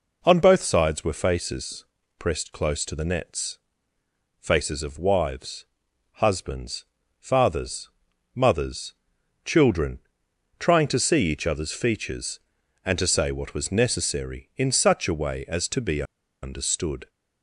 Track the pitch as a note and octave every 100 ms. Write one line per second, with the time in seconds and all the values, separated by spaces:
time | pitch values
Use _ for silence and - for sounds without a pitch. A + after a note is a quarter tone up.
0 | _ _ - F3+ F#3 F#3+ - F2+ D#2 D#2
1 | E2 D2+ F#2+ F2 - C2 - - _ _
2 | _ _ F2 D#2 - - D#2+ D2 - D2
3 | D#2+ F2+ - - - - _ _ _ _
4 | _ _ _ _ - D#2+ - D2 D2+ D2+
5 | F2+ F#2+ D2+ C2 - - - _ _ _
6 | _ - A2 F#2+ - C2 A#1+ - _ _
7 | _ _ - C3 A#2+ D#2 B1 - - _
8 | _ _ _ B2+ B2+ F#2+ C2+ C2+ - _
9 | _ _ _ _ - E3+ C3+ E2+ C#2 -
10 | _ _ _ _ _ _ - E3+ D3 B2+
11 | - D#3+ E2+ D2+ E2 D2 D#2 - A#2+ A2
12 | - B1+ - - _ _ _ _ F#2+ F2+
13 | F#2 - D2 C#2 C#2 D2+ C#2 G2 A#2+ -
14 | - C#2+ C2 B1+ _ - C3+ - G3+ F3+
15 | - D#2 D2 C2+ C2+ E2+ - - G#2+ D2
16 | C#2 _ _ _ C2 C2+ - - E2 C2+
17 | - _ _ _